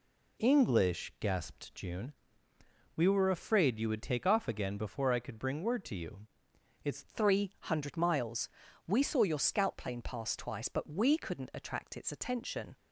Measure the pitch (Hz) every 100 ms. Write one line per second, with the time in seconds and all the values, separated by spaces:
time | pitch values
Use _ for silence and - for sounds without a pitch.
0 | _ _ _ _ 233 294 202 117 92 85
1 | - _ 104 92 - - - - 90 87
2 | 123 - _ _ _ _ - _ _ -
3 | 180 196 190 180 - 214 147 110 110 110
4 | - 123 185 220 - 104 98 101 107 -
5 | 135 123 - 113 131 147 196 240 - 95
6 | 82 90 107 _ _ _ _ _ 147 -
7 | - - 214 196 202 _ - 156 143 165
8 | 175 156 117 113 - - - - - 220
9 | 285 277 196 151 - - 196 - - 120
10 | - 120 110 - - 107 117 - - 156
11 | 254 311 - 147 131 131 - 123 - -
12 | - 147 - 247 - - - - _